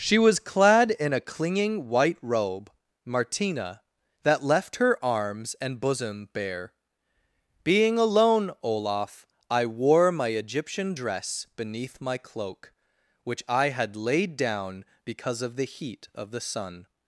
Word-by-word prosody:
"'She 215 - +5
was 220 -4 +7
clad 215 +5 +6
in 150 -9 -1
a 130 - +1
clinging 195 - -2
white 125 +8 +3
robe, 105 -4 -3 0.3
Martina, 125 - -3 0.4
that 150 -1 +4
left 150 +7 +1
her 245 -1 +4
arms 110 -2 -2
and 130 -2 -5
bosom 120 -6 -3
bare' 95 -3 -6 0.9
being 220 +7 +4
alone, 220 -2 +5
Olaf, 105 -2 -3 0.2
I 120 0 +1
wore 145 +10 +5
my 160 -9 -2
Egyptian 145 - -4
dress 125 -10 -5
beneath 115 +3 -8
my 130 -2 -4
cloak, 100 -6 -11 0.5
which 120 0 -6
I 135 +4 +3
had 115 -6 -4
laid 150 - 0
down 95 -5 -3 0.2
because 120 +1 -6
of 120 -1 -6
the 135 - -1
heat 130 - -12
of 105 -1 -11
the 120 +1 -7
sun. 90 -5 -7
125 Hz, 135 wpm, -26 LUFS, 110-175 Hz, 0.9 s, was